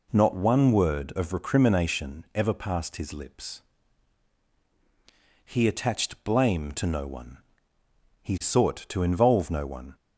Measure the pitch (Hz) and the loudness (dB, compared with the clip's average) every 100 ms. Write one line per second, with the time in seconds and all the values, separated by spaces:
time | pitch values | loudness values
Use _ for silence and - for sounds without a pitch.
0 | _ 107 107 92 101 127 135 107 85 73 | _ 4 4 4 2 4 4 4 2 0
1 | 71 92 85 90 - 139 127 95 85 - | -4 -6 -4 -6 0 4 4 4 0 -4
2 | 69 73 - 107 107 101 104 87 - - | -8 -12 -8 -4 -4 -4 -4 -4 -6 -10
3 | 76 76 67 - - - _ _ _ _ | -10 -10 -14 -16 -16 -16 _ _ _ _
4 | _ _ _ _ _ _ _ _ _ _ | _ _ _ _ _ _ _ _ _ _
5 | - _ _ _ _ 123 113 - 123 104 | -20 _ _ _ _ 0 0 2 -4 -2
6 | - - - 113 127 87 73 69 90 78 | -6 -6 0 2 2 0 -4 -4 -2 -2
7 | 69 65 60 64 _ _ _ _ _ _ | -6 -12 -14 -20 _ _ _ _ _ _
8 | _ _ - 92 - 127 95 - - 92 | _ _ -6 -6 0 2 2 0 -8 -2
9 | 87 90 120 113 80 78 69 65 65 - | 0 4 4 4 0 -4 -4 -10 -16 -20
10 | _ | _